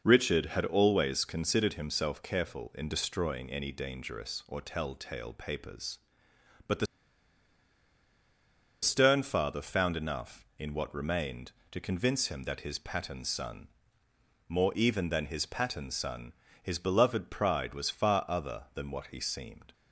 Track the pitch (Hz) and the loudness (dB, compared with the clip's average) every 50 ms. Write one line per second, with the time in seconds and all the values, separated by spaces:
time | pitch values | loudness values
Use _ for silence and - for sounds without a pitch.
0 | _ 101 120 127 - - 87 80 76 82 - 92 - - 82 98 101 104 101 90 | _ 10 8 8 8 4 2 2 2 2 -2 0 0 2 4 6 6 8 8 6
1 | 76 67 67 - - - - 82 80 - - 113 107 101 - - 76 76 - - | 2 2 0 -2 -4 -2 -2 -2 -2 2 2 4 4 4 0 -2 -6 -4 -2 -2
2 | 80 76 69 - - - 104 92 85 - - 65 57 57 - - 76 76 76 78 | -2 -2 -2 -4 -6 -2 0 0 0 -2 -4 -10 -10 -10 -8 -6 -4 -4 -2 -2
3 | - - - 95 87 78 67 62 64 64 67 71 69 69 65 - 69 67 64 64 | -4 -4 -2 -2 -2 0 -2 -4 -6 -6 -6 -4 -4 -6 -6 -6 -6 -6 -6 -8
4 | 60 - 60 55 53 - - - - - - 71 - - - 85 80 69 67 - | -10 -8 -8 -8 -8 -8 -10 -10 -10 -8 -10 -8 -8 -6 -4 -4 -4 -4 -6 -10
5 | - - 71 60 57 58 58 - - - 76 69 - - - - - - - _ | -10 -10 -8 -8 -8 -10 -12 -10 -6 -6 -6 -6 -8 -14 -14 -10 -10 -12 -12 _
6 | _ _ _ _ _ _ _ _ _ _ - - - - 107 - - - _ _ | _ _ _ _ _ _ _ _ _ _ -20 -20 -4 -4 0 0 0 -4 _ _
7 | _ _ _ _ _ _ _ _ _ _ _ _ _ _ _ _ _ _ _ _ | _ _ _ _ _ _ _ _ _ _ _ _ _ _ _ _ _ _ _ _
8 | _ _ _ _ _ _ _ _ _ _ _ _ _ _ _ _ - - - 139 | _ _ _ _ _ _ _ _ _ _ _ _ _ _ _ _ -4 0 4 6
9 | 131 135 139 139 131 - - 90 76 73 71 73 - - - 98 92 87 82 80 | 8 8 8 4 2 0 0 2 2 2 -2 -4 -8 -2 0 2 2 2 0 0
10 | 78 78 71 64 60 - - - - _ _ - 78 76 73 76 71 - - 71 | -2 -2 -4 -4 -6 -10 -16 -20 -20 _ _ -8 -6 -4 -2 -4 -4 -4 -4 -4
11 | 69 80 87 87 78 67 62 60 64 - _ _ _ _ - - - - 95 87 | -2 0 0 0 0 -2 -6 -10 -12 -16 _ _ _ _ -10 -8 -2 -2 -2 2
12 | 107 127 139 131 - - - 67 64 71 69 - - 73 73 - _ - - 87 | 2 2 2 2 -2 -4 -4 -6 -4 -6 -6 -4 -6 -8 -8 -8 _ -6 -6 -6
13 | - - 71 64 62 - - - 65 58 55 52 - - _ _ _ _ _ _ | -4 -6 -10 -8 -6 -6 -6 -4 -6 -8 -8 -12 -16 -20 _ _ _ _ _ _
14 | _ _ _ _ _ _ _ _ _ _ 85 90 92 98 - 101 113 120 107 101 | _ _ _ _ _ _ _ _ _ _ 2 4 4 4 4 4 4 4 4 2
15 | 90 82 82 78 76 69 80 76 - - - - 123 127 - - 69 65 - - | 0 2 0 0 0 -2 -4 -6 -6 -6 -2 -4 -4 -4 -4 -8 -8 -6 -6 -6
16 | - 69 62 60 58 60 - _ _ _ - - _ 98 87 82 - 95 92 104 | -4 -6 -6 -8 -10 -14 -16 _ _ _ -20 -10 _ -4 -4 -2 0 2 6 6
17 | 120 123 120 107 90 - - - 107 95 82 71 65 65 65 71 71 - - - | 6 6 4 -2 -4 -4 -2 0 2 2 2 2 -2 -4 -6 -4 -6 -6 -2 2
18 | 107 107 101 95 - - 87 87 73 67 57 53 - - _ - 71 69 69 67 | 2 4 4 4 2 0 -2 -2 -2 -4 -8 -8 -10 -10 _ -8 -6 -6 -6 -8
19 | - - - 64 - - - - 64 55 - - - - _ _ _ _ | -8 -10 -10 -8 -6 -6 -6 -8 -10 -12 -16 -18 -20 -20 _ _ _ _